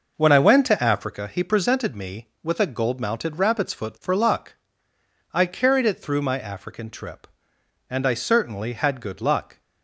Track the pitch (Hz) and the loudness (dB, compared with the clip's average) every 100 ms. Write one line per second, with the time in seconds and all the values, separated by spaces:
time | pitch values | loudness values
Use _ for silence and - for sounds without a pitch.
0 | _ - 156 143 156 269 262 - 120 101 | _ 2 6 8 8 6 4 2 2 0
1 | 101 - 104 - 175 208 180 254 214 107 | -2 -8 -6 -4 0 0 2 0 -2 -6
2 | 95 101 - _ 156 165 185 120 117 127 | -8 -10 -12 _ -6 -2 -2 0 -2 -2
3 | 107 113 160 151 196 226 175 - - - | -4 -4 -6 -2 0 0 -4 -6 -8 -6
4 | - 190 226 123 - _ _ _ _ _ | -4 0 0 0 -6 _ _ _ _ _
5 | _ _ _ 165 180 - 254 269 233 180 | _ _ _ -2 -2 2 2 2 0 -2
6 | - 143 143 131 104 101 - - 113 - | -2 -2 0 -4 -6 -10 -12 -12 -12 -10
7 | 92 - - _ _ _ _ _ _ 131 | -12 -12 -20 _ _ _ _ _ _ -2
8 | 131 120 - 233 151 101 113 120 143 135 | -2 -2 0 0 0 -6 -6 -2 -2 -2
9 | 120 - 127 131 - - _ _ | -8 -4 -2 -2 -4 -20 _ _